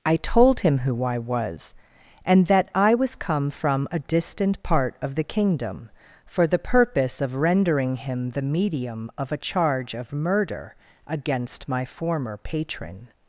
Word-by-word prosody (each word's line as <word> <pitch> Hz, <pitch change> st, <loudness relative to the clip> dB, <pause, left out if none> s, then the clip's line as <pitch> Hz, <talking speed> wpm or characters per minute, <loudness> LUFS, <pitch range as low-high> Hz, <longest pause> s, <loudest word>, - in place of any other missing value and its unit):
I 160 Hz, +1 st, +4 dB
told 245 Hz, +10 st, +5 dB
him 150 Hz, -7 st, +3 dB
who 125 Hz, -1 st, -2 dB
I 125 Hz, -1 st, -1 dB
was, 115 Hz, -8 st, -4 dB, 0.5 s
and 185 Hz, 0 st, +6 dB
that 190 Hz, -2 st, +4 dB
I 205 Hz, +4 st, +5 dB
was 260 Hz, +1 st, 0 dB
come 145 Hz, -4 st, -2 dB
from 140 Hz, -1 st, -1 dB
a 170 Hz, -, -1 dB
distant 165 Hz, +6 st, 0 dB
part 135 Hz, -8 st, 0 dB
of 135 Hz, -, -4 dB
the 155 Hz, +1 st, -1 dB
kingdom, 185 Hz, -, -2 dB, 0.4 s
for 175 Hz, -2 st, +2 dB
the 180 Hz, -, +2 dB
purpose 235 Hz, -, +2 dB
of 135 Hz, -2 st, -2 dB
rendering 155 Hz, -4 st, +2 dB
him 125 Hz, -1 st, -5 dB
the 140 Hz, +3 st, -4 dB
medium 135 Hz, -, -2 dB
of 135 Hz, -2 st, -5 dB
a 150 Hz, -, -3 dB
charge 135 Hz, -7 st, -1 dB
of 120 Hz, +3 st, -9 dB
murder 185 Hz, +7 st, -2 dB, 0.3 s
against 135 Hz, -5 st, -3 dB
my 130 Hz, -1 st, -2 dB
former 135 Hz, -7 st, -4 dB
patron. 120 Hz, -, -7 dB
145 Hz, 160 wpm, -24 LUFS, 125-175 Hz, 0.5 s, and